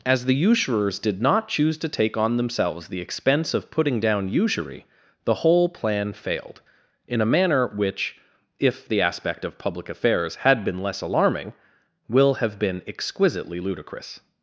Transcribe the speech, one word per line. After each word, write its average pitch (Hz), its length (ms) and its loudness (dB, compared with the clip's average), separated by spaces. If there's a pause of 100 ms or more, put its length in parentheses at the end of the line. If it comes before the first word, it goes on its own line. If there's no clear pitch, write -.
As 127 200 2
the 131 100 4
usurers 135 640 2
did 101 220 0
not 185 260 2
choose 156 300 0
to 156 120 -4
take 110 280 -2
on 113 200 0
themselves 90 500 -2
the 92 140 -6
expense 143 520 -2
of 104 160 -4
putting 147 300 0
down 104 300 0
usury, 95 560 -2 (400)
the 113 100 2
whole 175 340 4
plan 104 460 -2
failed - 480 -6 (460)
in 117 140 0
a 110 40 4
manner 143 420 2
which, 101 520 -2 (400)
if - 280 0
the 107 140 2
aspect 87 420 -2
of 87 140 -6
public 90 320 -6
affairs 85 480 0
had 131 260 2
been 92 140 -2
less 95 240 -4
alarming, 101 520 0 (540)
will 135 280 4
have 107 220 -2
been 92 300 -2
exquisitely 101 720 -2
ludicrous. - 600 -8 (220)